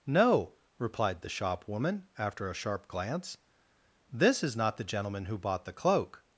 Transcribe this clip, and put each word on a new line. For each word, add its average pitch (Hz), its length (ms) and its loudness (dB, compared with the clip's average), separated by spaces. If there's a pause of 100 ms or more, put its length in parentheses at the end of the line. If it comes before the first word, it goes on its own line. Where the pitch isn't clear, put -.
"No," 160 500 4 (220)
replied 107 440 -2
the - 80 -10
shopwoman, 110 760 -4 (100)
after 101 320 -4
a 87 40 -6
sharp 101 360 -6
glance. 110 500 -6 (760)
"This 175 320 4
is 135 120 -2
not 110 220 2
the 113 80 -6
gentleman 101 400 -4
who 107 120 -4
bought 92 280 -2
the - 80 -10
cloak." - 520 0 (120)